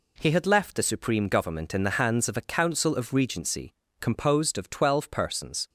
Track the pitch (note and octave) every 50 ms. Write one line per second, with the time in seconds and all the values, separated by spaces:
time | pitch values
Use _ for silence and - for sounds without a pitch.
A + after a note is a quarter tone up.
0 | _ _ _ - - D#3+ D3+ F3+ - F#3+ G3+ G#3 F#3 - - - G#2 - A2 -
1 | - - A2+ G#2+ G#2 F#2+ - G#2 - F2 E2 D#2+ D#2 - - F#2+ F#2+ G2+ - -
2 | B2+ A#2 A2+ A#2+ - - A2 A#2+ - - - - E3+ E3+ D#3+ - - E3 C#3+ -
3 | A#2+ - - C3+ C3 A#2+ - - - - - - C2 - _ _ _ _ _ _
4 | - B2 A2+ - - D3 D3 D3+ D#3+ - - G#2 F#2 - - - D3+ C#3+ C#3 D3+
5 | - - - - F2+ - - - C#2+ B1 - - - _